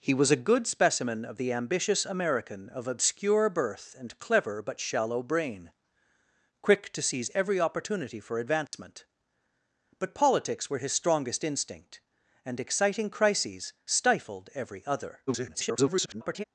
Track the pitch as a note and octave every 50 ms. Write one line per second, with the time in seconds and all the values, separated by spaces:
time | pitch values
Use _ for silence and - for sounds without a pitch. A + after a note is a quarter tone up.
0 | _ - C3+ B2+ C#3+ C3+ D3 B2+ B2 G3 A#3 C4 A#3 - - _ F#3 E3 - -
1 | C#3 A#2+ A2+ A2 A#2 A#2+ A#2 G#2 B2+ B2+ A#2+ A#2+ B2 A#2 F3 F3+ - - G3 -
2 | - - G3 F#3 F3+ E3 C#3 A#2 - - G#2+ F#2+ G2 - - C3 A2+ B2+ B2 A#2
3 | - - - - G3+ G3+ G#3 G#3+ A3 G#3+ F3 F3 C3+ G#2+ G2+ - - - - C3
4 | B2+ A2 - _ - - A3+ G#3 - A2+ G2+ G#2+ G#2 - B2 - - - - B2
5 | A2 A2+ A#2+ B2 B2+ A#2+ D#3 E3 D#3+ C3+ G#2+ F#2 F2 D#2 _ _ _ _ _ _
6 | _ _ _ _ _ _ _ _ _ _ _ _ - - G3+ G3 - - - -
7 | C#3+ - - C3 A#2 - - G3 F#3+ G3+ G3+ F#3 E3+ D#3 - E3 D#3+ - G#3 F#3+
8 | C#3+ A2+ - G#2+ - - A#2 A2+ A#2+ A#2+ D3+ D#3 D3+ - - - F#2 F2+ _ -
9 | - _ _ _ _ _ _ _ _ _ _ _ _ _ _ _ _ _ _ _
10 | F#3+ F#3 _ - C#4+ C#4 A3+ C#3+ - - A#2 - - - C#3 B2+ C3 C3 - -
11 | - F3 D#3+ D3+ C3+ A#2 G#2+ - - D#3 C#3+ - - - F#2+ E2+ F2+ _ - -
12 | _ _ _ _ _ _ _ _ _ C3 B2 C3 A#2+ - - - G3+ G3+ G3 -
13 | G#3+ G3+ - - A3 G#3 G3+ - - G#2 F#2+ F#2 - - - _ _ - - -
14 | - B3 A#3 D#3+ - - G2+ F#2 F#2 - - C#3+ A#2 - G2+ F#2+ - C#3+ C#3+ -
15 | G#2+ E2+ - - _ - B2 A#2 B2+ A#2+ - - - - A2+ A#2 C3+ C3+ F3 F#3
16 | - - - A2 - - D#3+ - G#3 _